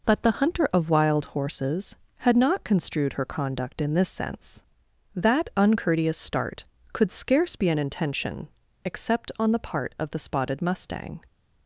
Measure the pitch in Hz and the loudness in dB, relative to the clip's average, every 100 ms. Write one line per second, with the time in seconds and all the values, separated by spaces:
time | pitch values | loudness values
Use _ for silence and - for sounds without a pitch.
0 | - 214 233 - 285 349 320 180 160 156 | 2 4 2 2 0 2 2 2 4 4
1 | 156 151 147 147 139 - 135 165 - - | 4 2 0 -4 -4 -2 -2 -2 -6 -16
2 | _ _ 247 240 262 381 - 190 - 156 | _ _ 2 4 4 2 2 0 2 -2
3 | 143 - 135 - 135 131 127 - 147 160 | -2 -2 -4 -2 -4 -2 -6 -4 0 2
4 | 190 - - - - - _ _ _ _ | 0 -2 -8 -8 -12 -16 _ _ _ _
5 | _ 185 214 269 339 - 202 220 - 165 | _ 0 2 2 0 2 4 4 2 2
6 | 160 160 - 139 120 - - _ - - | 0 -2 -4 -4 -4 -8 -18 _ -14 -2
7 | 196 - - 269 349 - 180 151 139 - | 0 0 2 2 2 0 0 0 -2 -2
8 | 151 139 - - 156 _ _ _ 185 - | -4 -2 -6 -8 -12 _ _ _ -8 -6
9 | - 233 - - 220 226 - 156 127 - | -2 -2 -2 -2 0 0 -2 -4 -4 -6
10 | 156 156 - 143 127 135 175 185 - - | -6 -4 -4 -2 -2 -2 -2 -2 -6 -8
11 | - 160 _ _ _ _ | -10 -14 _ _ _ _